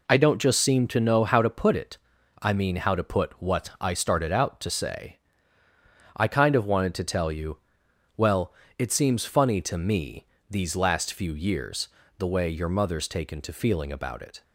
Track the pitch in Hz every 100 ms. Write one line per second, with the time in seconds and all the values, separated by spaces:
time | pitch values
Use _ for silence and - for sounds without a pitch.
0 | - 135 151 - 135 - - 131 123 123
1 | 113 113 107 123 110 - 214 135 - -
2 | _ _ _ _ 107 101 95 87 98 92
3 | 87 101 82 - 87 87 - - 95 90
4 | - 85 80 101 135 - - - - -
5 | - - _ _ _ _ _ _ _ _
6 | - - 110 139 147 139 101 98 92 90
7 | 87 95 82 78 78 - _ _ _ _
8 | _ - 107 95 87 _ - - 123 -
9 | 139 120 - 147 135 98 - 87 90 104
10 | 67 - _ _ _ 104 87 92 92 82
11 | - - 90 76 95 82 53 50 - _
12 | _ _ 90 92 85 82 87 95 101 82
13 | - 85 82 76 - - 120 87 71 71
14 | 65 60 - - _